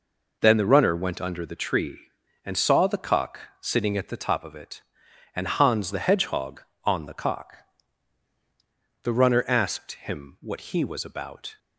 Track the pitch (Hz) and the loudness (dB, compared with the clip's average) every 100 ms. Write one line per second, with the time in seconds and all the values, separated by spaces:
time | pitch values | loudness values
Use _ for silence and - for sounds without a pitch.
0 | _ _ _ _ 110 110 101 139 104 85 | _ _ _ _ 6 6 6 6 6 2
1 | 92 87 92 87 82 87 - 117 76 67 | -2 -4 -6 -6 -8 -8 -2 -2 -2 -8
2 | - _ _ _ - 95 - 143 196 202 | -20 _ _ _ -6 -2 2 4 4 -2
3 | - 82 65 - - _ - 120 104 101 | 0 0 0 -10 -20 _ -2 0 0 -2
4 | - 120 - 82 80 76 76 - _ _ | -4 -8 -4 -4 -4 -16 -16 -20 _ _
5 | _ - _ - 92 - 139 113 95 95 | _ -20 _ -6 -4 4 4 4 -2 -2
6 | - 196 - 73 67 69 _ _ 104 92 | 2 2 0 -2 -4 -12 _ _ -2 -2
7 | 73 - 139 - - - _ _ _ _ | -4 -6 -4 -4 -10 -20 _ _ _ _
8 | _ _ _ _ _ _ _ _ _ _ | _ _ _ _ _ _ _ _ _ _
9 | 127 117 127 123 123 123 98 - - - | -4 4 4 4 2 0 0 -4 -8 -14
10 | - 82 69 80 113 95 - 175 117 73 | -8 -8 -10 -16 -10 -10 -4 -4 -4 -6
11 | 78 73 71 - - - _ | -8 -8 -10 -12 -18 -18 _